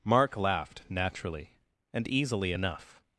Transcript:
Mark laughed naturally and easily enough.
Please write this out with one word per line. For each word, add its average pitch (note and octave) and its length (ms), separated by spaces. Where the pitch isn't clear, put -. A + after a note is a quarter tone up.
Mark B2 320
laughed G2 540
naturally F#2 680
and A#2 140
easily A#2+ 460
enough. F2+ 500